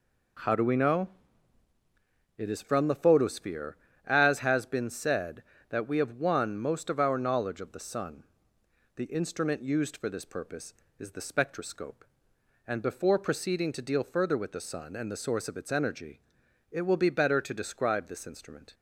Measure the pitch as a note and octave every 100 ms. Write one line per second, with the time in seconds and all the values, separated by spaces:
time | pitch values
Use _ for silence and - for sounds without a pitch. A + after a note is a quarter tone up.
0 | _ _ _ - - A2 A#2 B2+ C#3 E3
1 | F#3 - _ _ _ _ _ _ _ _
2 | _ _ _ - G#2+ G#2+ - C#3 D3+ C#3
3 | E3+ D#3 A#2 - G2+ D#2+ D2 - _ _
4 | - C#3 C#3+ C#3+ C3 C3 A#2 C3 A#2+ -
5 | D3+ B2 F2 D#2+ _ - _ A#2 A2+ D3+
6 | C3+ A#2+ F3 D#3 A2 G#2 B2+ D#3+ - C#3+
7 | C#3 C3 B2+ C3 G2 E2+ F2 E2 - A#2+
8 | F2 C#2+ - _ _ _ _ _ _ -
9 | B2 D#3+ E3+ - D#3 D3 B2+ D3+ C#3+ -
10 | A2 F#2+ - F#2 - E2 - _ _ _
11 | G2+ - - - C3+ - - - C#2 -
12 | _ _ _ _ _ _ - A#2 B2 -
13 | F3+ G3 G3 D#3 F#3+ F3+ E3+ C#3+ B2 D3
14 | - F3 F#3 C#3 G2 F2 - F2 D2+ G2+
15 | A2+ G2+ - A2+ - F#2 - C#3+ C3 E2
16 | D#2+ - _ _ _ _ _ D#3+ F3+ F3+
17 | F3+ C#3 D3 C#3 - G#2+ G#2 - A#2+ G#2+
18 | E2+ F2+ - - - D2 C#2+ -